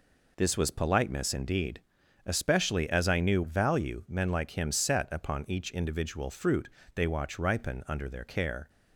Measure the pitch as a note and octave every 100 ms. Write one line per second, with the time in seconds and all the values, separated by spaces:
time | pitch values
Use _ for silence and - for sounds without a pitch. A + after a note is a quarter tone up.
0 | _ _ _ - F#2 - D#2 - D#2+ G2
1 | - C2+ C2 C2+ C2+ F#2+ C#2 - _ _
2 | _ _ - F2 - F3 - F#2+ D#2 F2
3 | F2+ F2 F2 G2 D#2+ F2+ A#2 D#3+ C#2+ A#1
4 | - F2+ F#2 F2 D#2 - D#2 - - C3
5 | - D#2+ - C#2+ - F#2 - F2 E2 D#2+
6 | D#2 E2 C2+ - - G2+ - - - -
7 | E2+ D#2 C#2+ - F2 A2+ - C2 - D2+
8 | C#2 B1+ - - E2 B1 - _ _